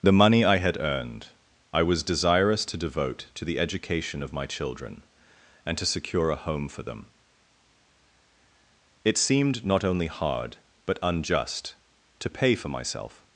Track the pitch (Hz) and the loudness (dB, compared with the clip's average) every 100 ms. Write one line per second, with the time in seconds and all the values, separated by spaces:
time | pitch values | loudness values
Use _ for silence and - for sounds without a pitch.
0 | 101 98 104 117 98 98 90 - 76 69 | 8 8 8 8 6 4 2 0 -2 -2
1 | 60 57 - _ _ _ _ 80 85 85 | -6 -12 -16 _ _ _ _ 0 2 2
2 | 78 82 87 90 101 107 - 82 82 71 | 0 0 4 4 4 0 -4 -6 -4 -2
3 | 69 62 - - 80 71 85 95 - 85 | -4 -6 -14 -10 -6 -2 -4 -4 -4 -4
4 | 78 71 67 71 69 - 71 60 57 57 | -4 -8 -8 -8 -8 -6 -6 -6 -12 -14
5 | - _ _ _ _ _ 82 85 87 - | -20 _ _ _ _ _ -6 -4 -4 -4
6 | - 90 80 71 - 76 71 - 60 55 | -4 0 0 -2 -4 -4 -4 -8 -12 -12
7 | - _ _ _ _ _ _ _ _ _ | -16 _ _ _ _ _ _ _ _ _
8 | _ _ _ _ _ _ _ _ _ _ | _ _ _ _ _ _ _ _ _ _
9 | 110 107 - 135 143 123 95 95 95 90 | -2 0 2 2 2 0 2 2 2 0
10 | 82 - 80 62 60 - _ _ - 92 | -2 -2 -2 -2 -6 -12 _ _ -4 -2
11 | 90 85 78 80 60 - - - _ _ | 0 -2 0 -2 -2 -8 -12 -16 _ _
12 | _ _ - - 131 113 78 65 62 - | _ _ -10 0 2 2 -2 -6 -8 -8
13 | 55 - _ | -12 -16 _